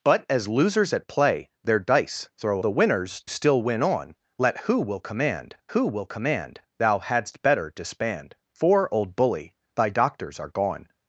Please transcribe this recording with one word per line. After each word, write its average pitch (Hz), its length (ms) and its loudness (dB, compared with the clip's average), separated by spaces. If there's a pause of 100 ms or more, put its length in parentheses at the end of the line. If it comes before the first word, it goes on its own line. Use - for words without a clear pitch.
But 143 240 4
as 120 200 -2
losers 180 460 2
at - 140 -4
play, 123 440 0 (120)
Their 110 140 2
dice 107 580 0
throw 101 260 -2
the 101 100 0
winners 110 560 0
still 139 360 2
win 117 200 0
on; 110 320 -2 (240)
Let 123 200 2
who 247 200 0
will 101 220 -4
command 104 640 -6
who 254 200 0
will 104 220 -4
command, 110 540 -6 (160)
Thou 107 220 2
hadst - 420 -4
better 104 320 2
disband, 90 640 -8 (180)
For, 190 400 2
old 101 220 -2
Bully, 95 400 0 (180)
thy 110 140 2
doctors 104 500 -2
are 76 120 -10
gone. 92 360 -4 (220)